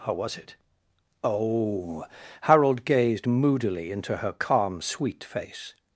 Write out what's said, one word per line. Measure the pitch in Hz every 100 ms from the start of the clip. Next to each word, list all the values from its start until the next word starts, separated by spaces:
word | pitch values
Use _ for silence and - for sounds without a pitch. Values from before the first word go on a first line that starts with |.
How | -
was | 87 110
it? | - - - _ _ _ _ _ _
Oh! | 127 104 110 113 110 101 87 80 76 - - -
"Harold | - 156 139 127
gazed | - 135 120 107
moodily | 123 123 143 135 113 87 82
into | 101 95 95
her | 104
calm, | - - 131 98 90
sweet | - - 139 -
face. | - - - - - _ _